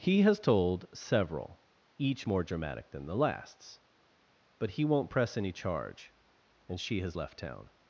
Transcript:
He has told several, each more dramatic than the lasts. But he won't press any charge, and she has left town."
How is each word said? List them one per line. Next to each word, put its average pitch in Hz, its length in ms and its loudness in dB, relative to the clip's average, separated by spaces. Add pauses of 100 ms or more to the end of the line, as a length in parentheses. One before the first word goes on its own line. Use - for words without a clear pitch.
He 196 220 6
has 208 160 6
told 92 560 4
several, 80 680 -2 (380)
each 135 280 -2
more 95 160 2
dramatic 78 480 -6
than 69 140 -10
the 78 100 -8
lasts. - 640 -4 (760)
But 110 140 -2
he 151 140 0
won't 147 240 2
press 123 260 0
any 98 160 -2
charge, 69 640 -6 (560)
and 92 100 -6
she 98 220 -4
has 87 160 -6
left 80 240 -8
town." 57 320 -12 (200)